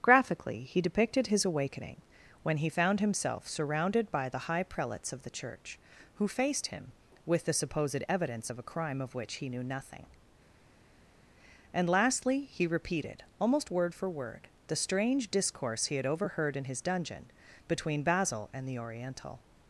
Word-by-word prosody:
Graphically 225 - +6
he 155 +8 +1
depicted 220 +7 +3
his 205 -1 +4
awakening, 145 -7 -2 0.4
when 160 -1 +1
he 160 +2 +1
found 175 +6 +4
himself 205 -2 0
surrounded 175 +9 +1
by 130 -9 -1
the - - -6
high 170 +2 +1
prelates - - -5
of - - -9
the - - -11
Church - - -9 0.4
who 210 - +1
faced 260 +7 +1
him - - -12 0.3
with 170 0 +2
the 165 - +2
supposed 145 -1 0
evidence 145 -13 -1
of 125 -1 -7
a 125 - -10
crime 155 -5 -4
of 130 -1 -8
which 120 -4 -5
he 140 -3 -6
knew 125 0 -5
nothing. 135 +1 -8 1.7
And 175 0 +2
lastly 255 +8 +4
he 180 -9 0
repeated 165 -2 -3 0.2
almost 275 +6 +3
word 175 -1 +1
for 190 -1 -3
word 130 -8 -9 0.2
the 155 - -2
strange 215 - +2
discourse 130 -12 +1
he 145 - -3
had 135 -1 -1
overheard 150 -1 0
in 135 - -4
his 130 -1 -5
dungeon 180 -4 -3 0.4
between 155 -3 0
Basil 170 - +2
and 130 0 -7
the 130 -1 -5
Oriental. 115 +3 -9
165 Hz, 165 wpm, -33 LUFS, 135-195 Hz, 1.7 s, Graphically